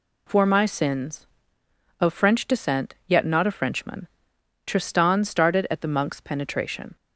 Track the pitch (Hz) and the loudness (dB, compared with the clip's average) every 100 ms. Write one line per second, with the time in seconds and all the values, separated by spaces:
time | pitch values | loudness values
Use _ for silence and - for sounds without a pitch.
0 | _ _ _ 202 196 196 208 - 143 135 | _ _ _ 2 4 4 2 0 -2 -2
1 | 135 - _ _ _ _ _ _ _ _ | -6 -12 _ _ _ _ _ _ _ _
2 | 170 - 202 226 - 254 - 135 123 - | -2 2 2 2 0 -2 0 -2 -4 -14
3 | - 175 156 160 196 - 127 147 - - | 0 2 2 0 0 -2 -4 -4 -10 -14
4 | 175 _ _ _ _ _ - 190 - - | -14 _ _ _ _ _ -4 -4 0 2
5 | 170 196 202 - 165 185 185 - 156 143 | 2 2 -2 2 2 2 -2 -6 -2 -2
6 | 147 - - 139 143 131 - - - - | -2 -8 -8 -6 -4 -6 -6 -10 -14 -18
7 | _ | _